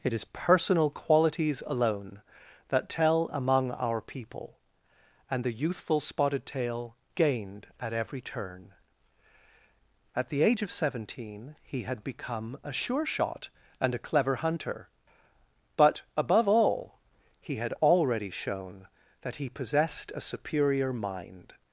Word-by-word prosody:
It 130 - 0
is 115 - 0
personal 175 -3 +4
qualities 155 -1 +3
alone 100 -4 -1 0.5
that - - +1
tell 160 +1 +3
among 130 -2 +2
our 115 -3 -2
people, 120 +1 -11 0.7
and 130 -2 -1
the 125 -2 -1
youthful 155 +4 0
Spotted 140 -2 0
Tail 120 -3 -4 0.2
gained 110 - 0
at 115 -2 -5
every 115 +4 -3
turn. 95 -5 -9 1.4
At 125 0 -1
the 145 0 0
age 220 +6 +5
of 205 - -3
seventeen, 120 - -5
he 130 -4 -6
had 120 -4 -6
become 120 -1 -6
a 145 - -7
sure 265 - 0
shot - - -2 0.3
and 130 -1 +1
a 120 - -2
clever 135 -3 +1
hunter; 160 0 -3 0.9
but, 150 0 +7 0.2
above 210 +8 +4
all, 225 - +3 0.4
he - - -6
had - - -3
already 120 - +4
shown 95 0 -7 0.3
that - - -6
he 140 -3 -5
possessed 150 +5 0
a - - -6
superior 140 -3 0
mind. 95 -5 -8
130 Hz, 130 wpm, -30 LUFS, 115-155 Hz, 1.4 s, but